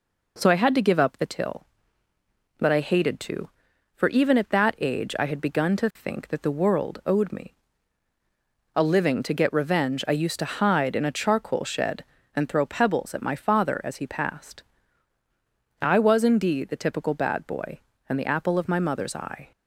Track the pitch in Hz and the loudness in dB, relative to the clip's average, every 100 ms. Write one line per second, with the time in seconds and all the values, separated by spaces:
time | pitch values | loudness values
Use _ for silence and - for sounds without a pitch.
0 | _ _ _ - 185 175 254 262 202 170 | _ _ _ 2 4 6 4 4 4 4
1 | 139 _ - - - - _ _ _ _ | 2 _ -8 -4 -6 -6 _ _ _ _
2 | _ _ _ _ _ _ 156 151 143 180 | _ _ _ _ _ _ 2 2 2 0
3 | 156 - - - - _ _ _ _ _ | 0 -4 -8 -8 -10 _ _ _ _ _
4 | - 247 277 254 208 196 214 - 131 117 | 2 2 4 2 2 2 2 0 -4 -2
5 | - - 139 147 147 151 165 196 226 - | -4 -4 -4 -2 -2 0 0 0 -2 -4
6 | - - - 151 151 143 190 175 - - | -8 -8 -8 -4 -4 0 0 0 -2 -6
7 | - 196 202 - - _ _ _ _ _ | -2 0 0 -6 -14 _ _ _ _ _
8 | _ _ _ _ _ _ _ 147 156 190 | _ _ _ _ _ _ _ 0 2 2
9 | 170 123 - 160 156 151 147 180 135 135 | 2 0 -2 0 2 0 0 0 0 -2
10 | - 151 160 - 156 - 208 175 135 117 | -2 -2 -2 -4 -8 0 2 2 0 -2
11 | 147 - - 220 - - - - 107 - | -2 -2 0 0 0 -4 -4 -2 -4 -4
12 | - _ _ - 147 156 143 - 233 156 | -14 _ _ -6 -2 0 -2 2 2 2
13 | - - 117 143 - 214 160 - 135 - | -4 -6 -6 -4 0 2 2 -2 -6 -8
14 | 135 - 147 151 - - _ _ _ _ | -8 -4 -6 -6 -20 -20 _ _ _ _
15 | _ _ _ _ _ _ _ _ 143 196 | _ _ _ _ _ _ _ _ 2 4
16 | 214 220 233 233 185 139 - 147 160 156 | 6 4 4 4 2 -2 -4 -4 -4 -2
17 | 151 151 135 - - - - - _ _ | -4 -2 -2 -2 -6 -8 -8 -12 _ _
18 | _ 135 - 151 180 175 175 175 170 131 | _ -4 -2 -2 0 -2 0 0 0 -2
19 | 95 - - - - _ | -6 -8 -10 -12 -18 _